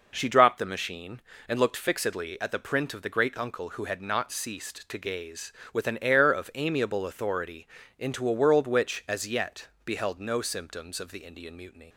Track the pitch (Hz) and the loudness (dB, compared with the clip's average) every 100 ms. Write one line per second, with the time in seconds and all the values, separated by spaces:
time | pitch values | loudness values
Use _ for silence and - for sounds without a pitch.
0 | _ - 127 127 123 - 95 92 - 85 | _ -4 4 8 8 8 -4 -2 -6 -8
1 | 87 120 _ - - 120 123 - - - | -12 -14 _ -20 -4 4 4 4 0 0
2 | 113 92 85 87 107 104 - 139 143 107 | 0 -2 -6 -6 -4 -6 0 -2 0 -6
3 | 107 113 123 120 120 - 87 - 98 92 | -4 0 0 0 -8 -6 -8 -6 -6 -6
4 | 98 104 - - - 95 - - - 104 | -2 -2 -2 -6 -6 -8 -10 -14 -12 -8
5 | 95 92 85 82 - - - 117 117 113 | -6 -6 -8 -12 -14 -16 -6 -2 -2 0
6 | 123 131 147 - - - 156 151 110 104 | 4 6 6 4 -2 -4 -2 0 0 0
7 | 95 - 107 92 85 82 - - - _ | -2 -4 -2 -2 -4 -10 -18 -20 -20 _
8 | 131 131 123 117 147 151 131 123 - - | -6 -2 0 4 6 6 6 2 2 -4
9 | - 104 104 120 101 - - _ - 104 | -4 -4 -2 -2 -2 -6 -20 _ -6 -2
10 | 107 90 104 120 - 101 85 87 82 90 | -2 -2 -2 -2 0 -6 -6 -12 -8 -10
11 | 90 98 87 82 82 85 90 85 80 | -8 -12 -14 -14 -14 -12 -14 -16 -20